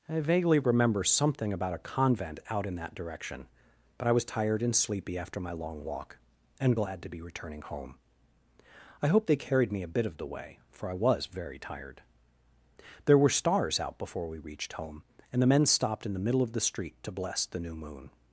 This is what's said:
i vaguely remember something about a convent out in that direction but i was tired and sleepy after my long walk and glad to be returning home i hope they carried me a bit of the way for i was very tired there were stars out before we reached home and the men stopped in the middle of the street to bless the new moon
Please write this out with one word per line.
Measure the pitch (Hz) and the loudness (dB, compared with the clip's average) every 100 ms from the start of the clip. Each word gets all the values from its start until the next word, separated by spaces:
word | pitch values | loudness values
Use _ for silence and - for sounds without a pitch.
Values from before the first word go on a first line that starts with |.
| - | -4
i | 160 | -2
vaguely | 147 180 170 151 | 2 2 6 6
remember | 127 120 120 101 | 6 6 4 4
something | 90 - 147 143 107 | 2 4 2 2 -2
about | 95 92 | -2 -2
a | 85 | -4
convent | - - 131 113 82 78 - | -4 2 4 4 -2 -8 -6
out | 107 | -4
in | 98 | -2
that | 90 82 | -6 -6
direction | - 85 80 - 65 65 _ _ _ _ _ | -8 -8 -8 -10 -10 -12 _ _ _ _ _
but | 120 | 2
i | |
was | 120 | 2
tired | - 117 107 107 | 2 -2 0 2
and | 120 | 2
sleepy | 113 - 101 90 | 0 0 -2 -4
after | 90 85 - | -6 -6 -8
my | 90 | -6
long | 85 80 78 | -6 -6 -6
walk | 73 71 67 - _ _ _ _ | -6 -8 -10 -18 _ _ _ _
and | 135 | 2
glad | 113 98 92 | 2 0 -6
to | 82 | -10
be | 85 | -10
returning | 85 - 80 76 | -12 -12 -10 -12
home | - 73 65 65 _ _ _ _ _ _ _ - - - | -10 -10 -10 -16 _ _ _ _ _ _ _ -20 -20 -2
i | 143 | 2
hope | 202 - | 4 4
they | 143 | 0
carried | - 131 113 | 4 2 2
me | 101 | 0
a | 85 | -2
bit | 101 110 | -2 -2
of | 78 | -4
the | 73 | -8
way | 69 73 - _ | -8 -12 -18 _
for | - 95 | -10 -8
i | |
was | 92 117 90 - | 0 2 0 -4
very | 92 82 67 | -10 -10 -12
tired | - 71 69 64 _ _ _ _ _ _ _ - - - - | -12 -12 -12 -18 _ _ _ _ _ _ _ -20 -20 -4 6
there | 143 | 8
were | 139 | 8
stars | - 170 190 85 - | 4 2 0 0 -2
out | 73 - | -6 -8
before | - - 82 | -8 -6 -6
we | 80 | -8
reached | 78 76 - | -12 -12 -10
home | - 78 78 _ - _ | -8 -10 -12 _ -20 _
and | 127 | 2
the | 127 | 6
men | 143 | 6
stopped | 147 - 117 107 107 | 4 2 0 -2 -4
in | |
the | 92 | -2
middle | 104 127 | 0 0
of | 120 | 0
the | 117 | -2
street | - - 85 _ | -4 -4 -8 _
to | - | -10
bless | 92 92 - | -6 -6 -6
the | - 90 | -6 -6
new | 85 | -6
moon | 80 78 71 65 _ _ | -8 -10 -12 -16 _ _